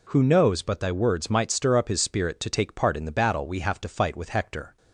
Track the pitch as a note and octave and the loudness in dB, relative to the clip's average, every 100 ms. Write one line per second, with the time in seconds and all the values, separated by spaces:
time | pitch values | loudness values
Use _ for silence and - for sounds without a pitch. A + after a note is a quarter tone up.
0 | - C#3+ C3 F3 C#3 F2 - G2 F#2+ F2+ | 0 2 6 6 6 2 -4 -4 -2 0
1 | A#2 F2+ - A2 A2 - C3 B2 A#2 F#2 | 0 0 0 0 0 -2 2 2 2 -2
2 | - A2 F2 - A2 - G#2 - A#2 D2+ | -2 -2 -2 -4 -4 -2 -4 0 -2 0
3 | D#2 D#2 A#2 E2 C#2+ F#2 F2+ F#2 F#2+ - | -4 0 0 0 -4 -4 -4 -4 -8 -2
4 | F#2 C#2 E2 A2 - D#2 - _ _ | -2 -2 -4 -4 -4 -10 -12 _ _